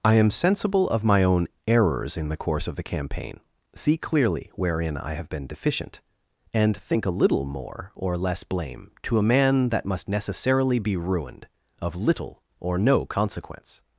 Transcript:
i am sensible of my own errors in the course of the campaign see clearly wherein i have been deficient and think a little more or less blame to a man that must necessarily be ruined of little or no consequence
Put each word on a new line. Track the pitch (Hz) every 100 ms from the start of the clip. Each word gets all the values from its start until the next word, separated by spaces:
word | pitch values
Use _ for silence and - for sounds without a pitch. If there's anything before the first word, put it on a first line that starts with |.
i | 110
am | 113 107
sensible | - 180 202 202 196 185
of | 110
my | 107 101
own | 95 90 87 _ -
errors | 117 95 62 58 -
in | 76
the | 78
course | - 76 -
of |
the | 76
campaign | - 80 69 - 55 50 _ _ _
see | - - 160
clearly | - 156 117 80 -
wherein | - 90 82 82 71
i | -
have | 78 80
been | 76 67
deficient | - 76 - - - _ _ _ _ _
and | 110 107
think | 107 - 113
a | 98
little | 90 165 76
more | 69 69 64 - 92
or | - 95 87
less | 90 85
blame | - 92 73 58 95 _
to | - 110
a |
man | 107 127 135 135 123
that | 110
must | - 95 -
necessarily | 101 - 95 131 131 131 123
be | 104 92
ruined | 85 90 65 50 - _ _ _
of | 85 87
little | 120 165 78 - _ _
or | 90 90
no | 113 123
consequence | 67 - 107 - - - - - _